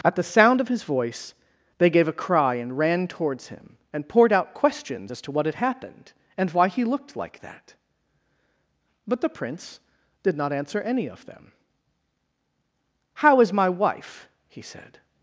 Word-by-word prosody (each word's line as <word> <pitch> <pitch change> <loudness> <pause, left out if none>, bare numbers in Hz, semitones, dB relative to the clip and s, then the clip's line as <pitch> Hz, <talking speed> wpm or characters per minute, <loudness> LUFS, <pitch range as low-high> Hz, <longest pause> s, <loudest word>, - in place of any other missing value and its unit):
At 170 - +3
the 180 - -1
sound 220 +8 +6
of 265 - -5
his 240 -3 -3
voice 125 -5 -5 0.4
they 175 0 +5
gave 170 -1 +4
a 160 - -2
cry 150 -7 +1
and 120 +2 -8
ran 170 +4 +1
towards 150 -7 -6
him, - - -20 0.2
and 150 -1 -7
poured 235 +3 +5
out 190 -4 +1
questions 290 - -3
as 125 -1 -11
to 140 - -10
what 150 +1 -1
had 155 -1 -3
happened, 255 +1 -6 0.2
and 190 -2 -1
why 180 +2 +4
he 240 +6 -3
looked 280 +3 -5
like - - -11
that. - - -20 1.3
But 250 0 -3
the 325 - 0
prince - - -11 0.4
did 190 -5 0
not 145 -1 -3
answer 145 +9 -5
any 240 +3 -3
of - - -17
them. - - -22 1.6
'How 290 -4 +6
is 230 - +4
my 195 -2 +2
wife?' 190 +3 -4 0.2
he - - -19
said. - - -19
180 Hz, 175 wpm, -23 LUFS, 150-235 Hz, 1.6 s, sound